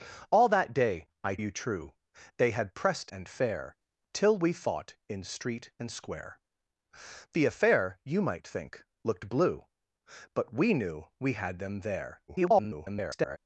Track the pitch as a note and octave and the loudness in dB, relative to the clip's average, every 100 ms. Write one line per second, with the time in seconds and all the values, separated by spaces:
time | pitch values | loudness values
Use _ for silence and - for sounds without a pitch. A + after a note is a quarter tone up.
0 | - - - G3+ A#3+ G3 - B2+ A#2+ E2+ | -18 -20 4 6 8 6 2 2 2 2
1 | - _ G2 G2 G#2+ - - F#2+ D2 _ | -8 _ -4 -2 -4 -4 -4 -4 -6 _
2 | _ - - - B2 A#2 G2+ - F#3+ F3 | _ -20 -20 2 2 2 -4 0 0 0
3 | - G2 F#2 - B2 F2 C2+ _ _ _ | -8 -12 -14 -2 -2 -2 -8 _ _ _
4 | _ - G3+ A3 E3+ E3+ A#2+ D#2+ - - | _ 2 4 4 2 0 -2 -4 -8 -20
5 | _ G2 F#2 - B2+ A#2 - _ A#2 - | _ -8 -8 -8 -6 -6 -10 _ -10 -10
6 | - E2 - - _ _ _ _ _ - | -10 -10 -12 -18 _ _ _ _ _ -20
7 | - - - E3+ C3+ - G#3+ D#3+ F#2 F#2+ | -20 -20 -4 2 2 4 4 6 2 -6
8 | B2+ F3+ D#3+ F2 - G2 C#2 - _ _ | -4 0 0 -4 -6 -8 -8 -16 _ _
9 | A2+ G#2+ G2+ B2 E3+ D2 _ _ _ _ | -4 -4 -2 0 2 0 _ _ _ _
10 | _ - - - - G#2+ A3 E3 F#2 D2+ | _ -20 -4 -4 -2 0 2 2 0 -6
11 | - _ C3+ G#2+ F#2+ F2+ G2 G2+ G2+ F2+ | -12 _ -4 -2 -6 -6 -8 -6 -4 -4
12 | C2+ - - - F3 G3+ G#2+ D2+ E2+ G#2 | -6 -14 -10 -2 2 2 2 -8 -8 -6
13 | F2 - E3+ - | -6 -2 -4 -4